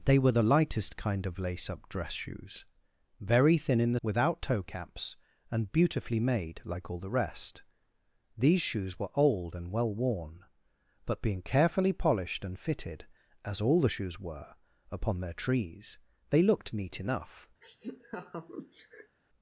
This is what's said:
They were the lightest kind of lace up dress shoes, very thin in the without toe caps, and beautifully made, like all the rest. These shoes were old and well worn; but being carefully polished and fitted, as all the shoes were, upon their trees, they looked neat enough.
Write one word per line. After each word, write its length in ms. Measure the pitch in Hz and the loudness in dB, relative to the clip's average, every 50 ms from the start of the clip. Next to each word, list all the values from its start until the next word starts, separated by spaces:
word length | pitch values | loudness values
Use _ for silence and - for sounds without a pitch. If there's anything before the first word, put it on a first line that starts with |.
| - | 6
They 120 | - 139 | 6 6
were 140 | 139 131 131 | 6 6 4
the 120 | 113 117 107 | 4 4 4
lightest 540 | 110 135 156 160 - - 113 - - - | 4 4 4 4 2 2 2 2 0 0
kind 300 | - - 107 101 98 92 | -2 -2 -2 -2 0 -2
of 100 | 95 87 | -4 -4
lace 320 | - 92 92 90 - - - | -4 -4 -4 0 0 0 0
up 180 | 90 - - | 0 -4 -10
dress 260 | - - 95 82 - - | -8 -6 -6 -4 -4 -4
shoes, 520 | - - - - - - 101 - - - _ _ _ _ _ _ _ _ _ _ _ | -6 -6 -8 -10 -12 -12 -12 -14 -14 -14 _ _ _ _ _ _ _ _ _ _ _
very 400 | 107 92 117 120 135 156 170 156 | 0 4 4 6 8 6 6 4
thin 200 | - - 127 117 | 2 2 2 4
in 120 | 117 120 | 4 2
the 80 | 120 120 | 2 0
without 400 | - 110 98 117 127 160 - _ | 0 0 0 2 2 0 0 _
toe 200 | - - 127 104 | -2 0 0 -2
caps, 540 | 90 - - 92 85 - _ - - - - - _ _ _ _ _ - | -2 -6 -8 -10 -10 -10 _ -4 -4 -4 -4 -6 _ _ _ _ _ -4
and 220 | 117 113 110 98 | -2 -2 -2 0
beautifully 480 | - 160 175 170 - 123 - - 120 110 | 2 2 4 4 2 -4 -2 -2 -2 0
made, 400 | 117 131 127 104 85 80 - - - | 0 0 0 0 -2 -6 -10 -12 -8
like 240 | 92 87 90 - - | -6 -8 -6 -6 -8
all 100 | 87 85 | -8 -6
the 100 | 92 95 | -6 -2
rest. 520 | 113 127 104 80 - - - - - - - _ _ _ _ _ _ _ _ _ _ _ _ _ _ | -2 -2 -2 -2 -2 -4 -4 -4 -6 -10 -20 _ _ _ _ _ _ _ _ _ _ _ _ _ _
These 240 | 107 113 147 185 180 | 2 4 4 4 4
shoes 400 | - - - 110 95 95 87 - | 2 0 0 -2 -4 -4 -6 -6
were 80 | 104 - - | -8 -4 2
old 420 | 139 147 147 113 92 87 85 82 | 2 4 4 4 0 -4 -6 -8
and 160 | 87 85 87 | -8 -8 -4
well 240 | 95 113 120 113 101 | -2 -2 0 0 -2
worn; 460 | 107 123 131 110 90 82 78 80 85 - _ _ _ _ _ _ _ _ _ _ _ - | -2 -2 -2 -2 -2 -6 -10 -12 -18 -20 _ _ _ _ _ _ _ _ _ _ _ -4
but 160 | - 113 - | -4 -4 0
being 200 | - 113 98 92 | 0 -2 -2 -2
carefully 500 | - - - 131 160 170 - 196 185 196 | -4 2 4 4 4 4 4 2 2 2
polished 520 | 185 - - 165 123 98 90 - - - - | 0 2 2 2 2 2 0 -4 -6 -6 -6
and 140 | 90 92 - | -6 -8 -6
fitted, 480 | - 165 151 - - - 80 78 - - - _ _ _ _ _ - | -4 -4 -4 -4 -4 -8 -10 -12 -16 -20 -20 _ _ _ _ _ -8
as 160 | 107 101 - | -2 0 2
all 200 | 104 120 156 180 | 4 4 4 4
the 140 | 151 107 - | 4 2 2
shoes 240 | - 101 90 87 - | 0 -4 -6 -6 -8
were, 380 | 95 85 78 71 - - - _ _ _ _ _ _ - | -8 -10 -10 -10 -14 -18 -20 _ _ _ _ _ _ -10
upon 300 | - 90 - 113 95 90 | -6 -2 -2 -2 0 -2
their 180 | 92 85 85 - | -4 -6 -6 -4
trees, 600 | - - 127 127 104 82 - 98 107 - - - _ _ _ _ _ _ | -2 0 0 0 -2 -4 -10 -8 -8 -8 -8 -8 _ _ _ _ _ _
they 120 | - 151 | 2 4
looked 300 | 180 208 208 - - - | 4 4 2 0 -2 -6
neat 260 | - 107 98 90 - - | -4 -4 -4 -6 -6 -6
enough. 500 | 92 104 131 127 92 - - - - _ _ _ - - - _ - 233 262 - - - - 180 - - - 165 - - - - - _ _ - - _ - - - _ _ _ _ _ _ _ | -4 -4 -4 -4 -6 -10 -16 -16 -18 _ _ _ -20 -20 -20 _ -14 -14 -14 -14 -16 -14 -14 -14 -14 -12 -12 -12 -12 -12 -16 -16 -16 _ _ -20 -20 _ -20 -20 -20 _ _ _ _ _ _ _